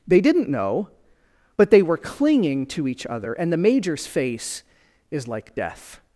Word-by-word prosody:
They 180 0 +7
didn't 315 0 +3
know, 135 - -2 0.7
but 205 0 +5
they 205 -3 +10
were 165 -2 0
clinging 185 - +1
to 150 -1 -5
each 125 - -6
other, 115 -1 -7
and 170 +6 -3
the 165 - +1
Major's 180 - +1
face 120 -3 -4 0.5
is 145 -5 -6
like 110 -3 -10
death." - - -9
165 Hz, 165 wpm, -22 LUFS, 130-205 Hz, 0.7 s, they